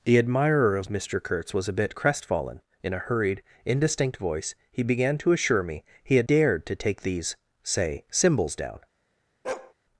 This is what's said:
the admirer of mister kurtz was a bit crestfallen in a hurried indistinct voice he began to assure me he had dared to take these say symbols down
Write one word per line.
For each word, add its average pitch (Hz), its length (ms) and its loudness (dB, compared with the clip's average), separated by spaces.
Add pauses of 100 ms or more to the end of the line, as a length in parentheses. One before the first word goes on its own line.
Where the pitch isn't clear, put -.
the 120 140 6
admirer 123 580 2
of 98 140 -4
mister 98 300 -4
kurtz - 340 -6
was 95 160 -2
a 95 40 -6
bit 101 200 -2
crestfallen 82 680 -4 (200)
in 92 120 -4
a 90 120 -8
hurried 104 380 -2 (220)
indistinct 139 520 0
voice 80 380 -4 (160)
he - 100 -4
began 127 380 0
to - 120 2
assure 127 300 2
me 80 220 -8 (200)
he - 120 2
had 127 140 4
dared 147 380 4
to 98 100 -4
take - 280 -4
these 90 340 -4 (260)
say 80 480 -2
symbols 127 460 2
down 58 240 -8 (1200)